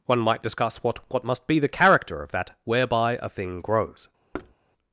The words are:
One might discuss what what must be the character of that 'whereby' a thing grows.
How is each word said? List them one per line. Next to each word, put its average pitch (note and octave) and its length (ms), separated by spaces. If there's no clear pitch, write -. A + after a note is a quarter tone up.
One B2 140
might A2+ 240
discuss A2+ 340
what - 220
what B2+ 140
must B2 220
be D#3 140
the C#3+ 80
character C#3+ 560
of D2 80
that - 320
'whereby' A#2 580
a G#2+ 80
thing F#2 300
grows. G#2 480